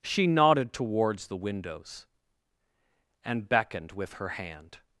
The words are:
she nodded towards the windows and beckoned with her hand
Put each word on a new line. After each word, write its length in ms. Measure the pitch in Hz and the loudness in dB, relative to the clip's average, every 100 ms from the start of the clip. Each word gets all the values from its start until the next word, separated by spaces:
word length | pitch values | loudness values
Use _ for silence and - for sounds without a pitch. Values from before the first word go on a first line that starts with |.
she 240 | - - 180 | -2 2 4
nodded 460 | 160 156 147 120 | 6 6 6 2
towards 540 | - 117 107 110 101 - | -4 -2 2 2 0 -8
the 100 | 95 | -6
windows 680 | 101 101 90 78 - - - _ _ _ _ _ _ _ _ _ _ _ | -4 -4 -6 -10 -12 -18 -20 _ _ _ _ _ _ _ _ _ _ _
and 240 | - 120 101 | -6 -6 2
beckoned 440 | 117 113 95 82 | 2 2 -8 -8
with 220 | 98 95 | -8 -8
her 160 | - 95 | -8 -10
hand 500 | - 90 78 80 - _ _ | -8 -10 -12 -18 -20 _ _